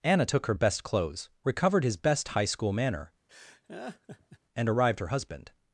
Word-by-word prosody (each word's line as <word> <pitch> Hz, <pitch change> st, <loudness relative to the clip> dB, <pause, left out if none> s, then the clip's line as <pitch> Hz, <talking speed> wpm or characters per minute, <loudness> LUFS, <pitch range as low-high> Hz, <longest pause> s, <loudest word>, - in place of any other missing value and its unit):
Anna 175 Hz, -1 st, +5 dB
took 140 Hz, +2 st, 0 dB
her 110 Hz, -, +1 dB
best 95 Hz, -, +1 dB
clothes, -, -, -3 dB
recovered 185 Hz, +7 st, +2 dB
his 115 Hz, -7 st, 0 dB
best 150 Hz, -, +1 dB
high 105 Hz, -1 st, +1 dB
school 105 Hz, 0 st, -1 dB
manner, 125 Hz, +5 st, -3 dB, 1.4 s
and 115 Hz, -1 st, -1 dB
arrived 120 Hz, -2 st, +3 dB
her -, -, -5 dB
husband. 135 Hz, 0 st, -6 dB
125 Hz, 155 wpm, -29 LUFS, 110-150 Hz, 1.4 s, Anna